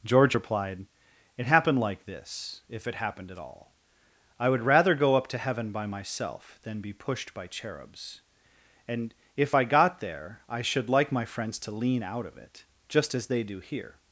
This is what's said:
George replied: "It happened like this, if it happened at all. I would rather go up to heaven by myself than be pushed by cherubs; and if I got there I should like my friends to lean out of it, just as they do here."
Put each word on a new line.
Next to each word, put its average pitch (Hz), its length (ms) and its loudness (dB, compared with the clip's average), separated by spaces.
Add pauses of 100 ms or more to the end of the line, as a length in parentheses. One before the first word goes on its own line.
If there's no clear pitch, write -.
George 127 320 6
replied: 98 520 -4 (500)
"It 123 100 -6
happened 156 340 6
like 101 260 -2
this, - 640 -12
if 113 180 -8
it 117 80 -6
happened 101 340 -6
at 90 80 -14
all. 64 360 -18 (640)
I 123 80 2
would 131 140 2
rather 156 320 6
go 139 220 4
up 131 120 2
to 127 100 -6
heaven 113 340 -4
by 104 140 -4
myself 101 800 -8
than 110 160 -10
be 101 140 -10
pushed - 400 -6
by 92 140 -12
cherubs; - 720 -12 (680)
and 117 260 -4 (220)
if 143 200 2
I 135 100 6
got 151 360 4
there 87 480 -10
I 117 140 -6
should 117 260 -2
like 139 220 4
my 123 140 0
friends 110 360 -8
to 107 120 -8
lean 120 320 0
out 104 220 -6
of 78 120 -16
it, - 260 -20 (240)
just 151 240 2
as 123 140 -4
they 120 160 0
do 101 160 -8
here." - 400 -10 (140)